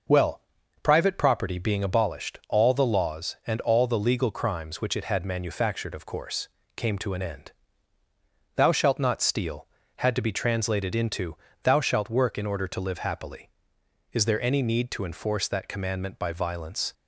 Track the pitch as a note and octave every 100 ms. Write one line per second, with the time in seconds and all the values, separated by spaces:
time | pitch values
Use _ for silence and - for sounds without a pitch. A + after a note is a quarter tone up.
0 | - C#3+ G2 - _ _ _ _ - D#3
1 | F3+ - C#3 A#2+ F#2 F2+ G2 G2+ G2 A2+
2 | G2+ D2 - - _ G#2+ A#2 C3 B2+ G#2
3 | E2+ D#2 - - - A2+ - A2+ B2 A2+
4 | G#2+ B2+ B2 - A2+ F2 D#2+ - G#2+ G#2+
5 | - G2+ F2+ F#2 F2 - A2 G2+ E2+ F2
6 | - F2 C2 - - _ _ - A#2 G2+
7 | G2+ F#2 F2+ C#2+ - _ _ _ _ _
8 | _ _ _ _ _ - D3 E3 C#3+ C3+
9 | C3 - - - E2+ D2 - _ _ -
10 | B2+ A2+ A2 - A#2+ A#2 A2 G#2+ F#2 A2+
11 | A#2 - F2 - _ _ - C#3+ - A2+
12 | G#2 A#2 B2 - G#2 G2 F#2+ - F#2+ F2+
13 | G2 E2+ D2 C2+ - _ _ _ _ _
14 | _ B2 G#2 A2 B2 C#3+ A#2+ A#2 B2 -
15 | F#2 - G#2+ G#2+ - G2 - G2+ F#2+ F#2+
16 | F#2+ - F2 E2+ F2 F2 D#2+ G2 - _